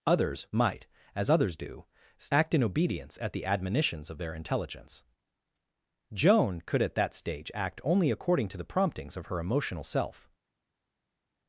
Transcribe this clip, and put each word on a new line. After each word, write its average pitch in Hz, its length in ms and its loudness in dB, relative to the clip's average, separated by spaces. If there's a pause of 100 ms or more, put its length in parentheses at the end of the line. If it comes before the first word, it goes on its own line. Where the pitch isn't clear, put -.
Others 107 440 2
might 110 360 0 (280)
as 104 140 0
others 135 260 4
do - 300 -10 (460)
act 147 220 4
in 143 100 4
obedience 98 580 -2
at 113 120 -4
the 82 120 -4
admonitions 95 640 -2
of 80 80 -8
their 82 160 -6
intelligence: 80 720 -6 (1080)
Joan 120 480 4
could 127 200 0
at 98 140 0
that 101 180 2
stage - 400 -6
act 98 300 -4
only 170 280 2
according 127 380 0
to - 80 -8
the 87 80 -6
promptings 170 520 -2
of 87 100 -8
her 90 120 -2
emotional 90 440 -2
self. - 460 -4 (1200)